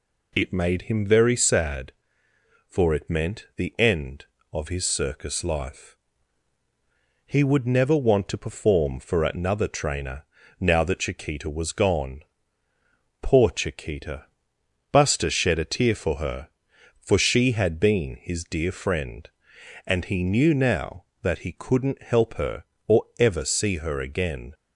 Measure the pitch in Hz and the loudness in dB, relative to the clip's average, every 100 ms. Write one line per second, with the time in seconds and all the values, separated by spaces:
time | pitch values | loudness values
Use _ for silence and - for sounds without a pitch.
0 | _ _ _ - - 92 87 90 - 110 | _ _ _ -4 -2 -2 0 -2 -2 -4
1 | 101 110 117 120 - 104 78 69 64 _ | 4 6 6 2 2 2 0 -6 -10 _
2 | _ _ _ _ _ _ _ - 85 76 | _ _ _ _ _ _ _ 2 2 2
3 | - 82 82 110 - - 90 - 113 85 | 0 -2 -2 -6 -14 -6 -6 2 2 2
4 | 67 69 - _ _ 80 76 90 - - | -4 -12 -20 _ _ -8 -4 -4 -4 -2
5 | 69 - 73 - 87 76 65 - - _ | -4 -6 -8 -6 -4 -4 -6 -12 -20 _
6 | _ _ _ _ _ _ _ _ _ _ | _ _ _ _ _ _ _ _ _ _
7 | _ _ _ 139 139 143 120 127 131 156 | _ _ _ 0 4 2 2 2 2 2
8 | 120 101 98 - - - 110 92 71 65 | 4 2 0 -8 -8 0 4 4 2 -4
9 | - 87 78 90 92 104 95 - 78 71 | -2 0 0 0 -2 0 -2 -2 -4 -4
10 | 69 65 _ _ - _ 90 82 82 95 | -6 -12 _ _ -20 _ 2 4 2 -2
11 | - 90 - 73 80 73 82 - 98 82 | -4 -8 -8 -8 -6 -6 -6 0 2 2
12 | 67 67 _ _ _ _ _ _ _ _ | -4 -10 _ _ _ _ _ _ _ _
13 | _ _ - 135 110 - 80 - - 73 | _ _ 2 4 4 0 -8 -8 -10 -10
14 | - 69 _ _ _ _ _ _ _ 139 | -10 -12 _ _ _ _ _ _ _ 2
15 | 143 - 85 - 92 80 78 - 120 104 | 4 0 -2 0 0 0 -2 0 0 0
16 | - 69 71 64 - _ _ _ - _ | -2 -2 -4 -6 -14 _ _ _ -20 _
17 | - 98 - 127 127 110 92 80 107 104 | 0 2 4 2 2 0 -2 2 2 2
18 | 69 60 - 85 - 82 85 - 101 82 | -2 -10 -8 -8 -4 -4 -4 -4 -4 -2
19 | 64 57 - _ _ - - - - 92 | -4 -12 -18 _ _ -20 -20 -20 -4 -4
20 | - 95 90 107 160 135 131 87 - 87 | -2 -2 0 2 2 2 0 0 -4 -12
21 | _ _ 90 80 92 - - 127 135 - | _ _ -4 -4 -8 -12 -2 0 0 -6
22 | - 117 113 - 69 53 - _ - 110 | 0 0 2 -2 -6 -6 -16 _ 2 2
23 | - - 117 82 65 - 104 87 82 69 | 2 2 2 2 -4 -2 -2 -2 -4 -4
24 | 65 80 90 67 60 - _ | -6 -4 -4 -4 -12 -18 _